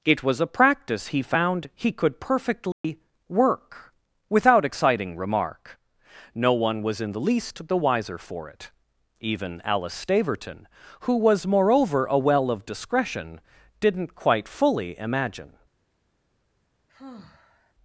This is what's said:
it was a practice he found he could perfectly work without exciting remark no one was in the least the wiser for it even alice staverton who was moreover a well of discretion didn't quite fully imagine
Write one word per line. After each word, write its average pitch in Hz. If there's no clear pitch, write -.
it 156
was 131
a 165
practice 254
he 139
found 170
he -
could -
perfectly 196
work -
without 214
exciting 110
remark 95
no 123
one 113
was 107
in 107
the 104
least 196
the 185
wiser 120
for 82
it -
even 95
alice 98
staverton 127
who 247
was 214
moreover 196
a 139
well 139
of 107
discretion 101
didn't 185
quite 113
fully 131
imagine 110